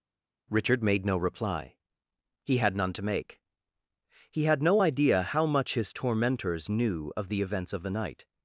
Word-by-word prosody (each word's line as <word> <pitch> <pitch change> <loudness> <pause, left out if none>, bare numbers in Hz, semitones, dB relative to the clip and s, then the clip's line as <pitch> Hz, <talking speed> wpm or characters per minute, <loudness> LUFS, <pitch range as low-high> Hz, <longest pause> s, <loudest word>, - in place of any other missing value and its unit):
Richard 110 +3 +2
made 100 -2 +2
no 100 -2 +2
reply; 90 0 -3 0.7
he 130 - +2
had 105 -5 +2
none 95 -2 -1
to 100 - -7
make. 105 -1 -4 0.9
He 155 -1 -1
had 155 -2 +3
no 195 +5 +6
idea 140 - +3
how 155 +1 +3
much 145 -4 +1
his 110 -6 -1
tormentors 115 - -1
knew 105 -9 -1
of 105 -3 -4
the 100 0 -1
events 95 -2 -3
of 100 -4 -5
the 100 - -5
night. 110 +2 -5
105 Hz, 170 wpm, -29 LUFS, 95-130 Hz, 0.9 s, no